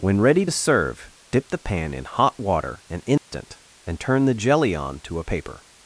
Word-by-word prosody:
When 100 +1 +2
ready 150 - +5
to 170 - -2
serve, - - +1 0.2
dip - - +1
the - - -4
pan 80 -3 -4
in 65 -1 -9
hot 65 - +2
water - - -2
an 85 +1 -9
instant, 140 +4 -2 0.3
and 85 0 -6
turn 135 +1 +2
the 130 - +4
jelly 130 - +3
on 70 -1 -7
to 85 +2 -8
a 85 - -7
paper. - - -7
95 Hz, 205 wpm, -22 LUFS, -, 0.3 s, ready